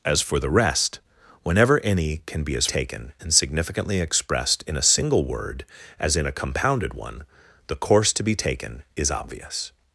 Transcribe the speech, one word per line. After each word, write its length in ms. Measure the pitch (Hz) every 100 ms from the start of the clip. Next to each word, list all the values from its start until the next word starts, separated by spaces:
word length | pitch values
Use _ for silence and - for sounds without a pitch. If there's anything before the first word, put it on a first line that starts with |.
As 160 | - 73
for 200 | - 71
the 100 | 67
rest, 500 | 90 104 - - - _ _ - -
whenever 360 | - 90 120 147
any 400 | 104 92 78 78
can 180 | - 82
be 120 | 71
as 100 | 64 -
taken 460 | 71 64 55 57 -
and 100 | 80
significantly 640 | - 65 78 85 104 95 95
expressed 640 | 80 - - 64 64 -
in 120 | - 73
a 60 |
single 420 | - - 147 120
word 400 | 67 58 52 64 - - - -
as 200 | 85 85
in 80 | 71
a 60 |
compounded 600 | - 71 65 131 135 76
one, 320 | - 55 55 - _ - _ -
the 80 | -
course 360 | - 104 107
to 120 | -
be 120 | 104 104
taken 460 | - 62 - 60 -
is 160 | - 76
obvious. 640 | 65 - - - - - _ _